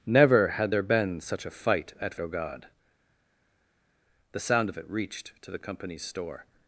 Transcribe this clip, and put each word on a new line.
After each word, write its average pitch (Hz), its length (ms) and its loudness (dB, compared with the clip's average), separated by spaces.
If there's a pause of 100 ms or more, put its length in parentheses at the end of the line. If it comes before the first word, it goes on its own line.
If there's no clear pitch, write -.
Never 123 440 8
had 107 240 -2
there 101 120 2
been 98 380 2
such - 240 -8
a 87 60 -10
fight - 500 -2
at 98 180 -6
O' 85 80 -4
God. 78 400 -8 (1600)
The 104 60 -6
sound 117 300 2
of 82 80 -8
it 82 120 -14
reached 98 440 -8 (100)
to - 80 -16
the 90 80 -8
Company's 87 440 -10
store. 85 420 -10 (240)